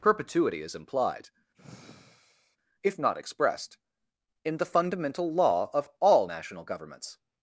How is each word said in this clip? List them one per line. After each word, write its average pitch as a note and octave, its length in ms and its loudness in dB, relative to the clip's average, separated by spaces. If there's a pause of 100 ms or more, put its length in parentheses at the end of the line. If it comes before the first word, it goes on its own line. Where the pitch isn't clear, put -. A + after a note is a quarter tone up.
Perpetuity D3+ 600 2
is D#2+ 100 -10
implied, E2 560 -2 (1500)
if G3 160 0
not A2+ 180 2
expressed, - 640 -4 (640)
in D#3+ 120 -4
the D#3+ 100 -2
fundamental F3 640 0
law A#2 420 2
of C#3+ 160 -2 (120)
all E3 260 6
national E2+ 400 -10
governments. D#2 540 -12 (240)